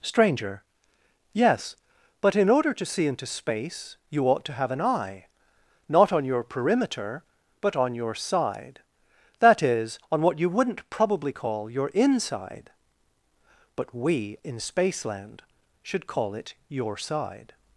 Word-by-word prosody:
Stranger. 120 - +2 0.7
Yes: 235 +2 +3 0.5
but 200 -2 +4
in 205 -1 +5
order 295 +4 +5
to 195 - -6
see 170 -3 0
into 135 -1 -4
Space 115 +4 -6
you 145 -5 0
ought 130 - +3
to 150 - -6
have 130 -2 -2
an 130 - -3
eye, 95 -3 -1 0.6
not 195 +6 +7
on 155 -6 +1
your 125 -2 -1
Perimeter, 175 - -2 0.4
but 205 -5 0
on 125 -2 +1
your 115 -2 -5
side, - - -3 0.6
that 230 -2 +9
is, 115 -1 0
on 160 -1 +2
what 175 -1 +3
you 175 +2 +2
wouldn't 245 +3 -1
probably 205 -10 +1
call 110 -4 -6
your 135 +3 -2
inside; 250 +2 0 1.1
but - - -6
we 120 -5 -2
in 135 -6 -9
Spaceland 110 - -3 0.4
should - - -6
call 100 - -3
it 110 - -11
your 125 -8 -5
side. 150 -1 -6
145 Hz, 140 wpm, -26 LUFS, -, 1.1 s, that